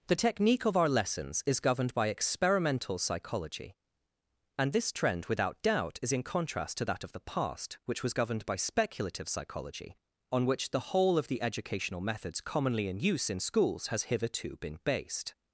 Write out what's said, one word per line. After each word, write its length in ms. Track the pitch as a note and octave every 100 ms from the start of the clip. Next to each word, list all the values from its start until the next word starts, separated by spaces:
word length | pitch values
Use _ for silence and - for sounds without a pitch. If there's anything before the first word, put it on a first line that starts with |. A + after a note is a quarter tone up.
| -
The 80 |
technique 500 | F3 A#3 - G#3+ B3
of 100 | A3+
our 140 | F#3 D#3+
lessons 520 | B2+ G2+ - C#2 -
is 140 | - C3
governed 340 | C3+ B2+ B2+
by 140 | B2 G#2+
experimental 920 | - - - F#3 G3 E3 C3 - F2+
psychology. 760 | - F2 - G#2+ D#2 - A1 _ _ _ _ _ _ _ _ -
And 160 | C3+
this 180 | G#3 -
trend, 360 | - C3+ F2 -
without 340 | G#2+ F#2 -
doubt, 380 | G#3+ G3+ E2+ -
is 100 | B2
in 120 | C3
contrast 540 | - F3 E3 - D2+ -
to 80 |
that 180 | G#2+ F#2
of 100 | F#2+
the 60 | -
past, 580 | - F#3 G#2+ - - -
which 180 | - A#2+
was 100 | B2
governed 320 | - A#2 A2
by 120 | - F#2+
speculative 720 | - - G#3+ - F#2+ - E2+
psychology, 680 | - D2 - C#2 - - - _ _ _
on 140 | B2+ B2
which 240 | C3 -
the 240 | C3 -
whole 240 | F#3 F#3+ E3+
of 100 | -
the 140 | B2+
educational 580 | A#2 A2 - G2+ - F2+
methods 400 | G2 A2 F2+ -
commonly 480 | - D#3 C3+ A2+ G2+
in 120 | F#2+
use 300 | F3 E3 -
in 100 | F#2
schools 480 | - A3+ D3+ E2 -
has 160 | G#2+
hitherto 520 | - A#2 A2+ - F2+ D#2+
been 240 | D#2+ D#2
based. 500 | - A#2 C#2 - - _ _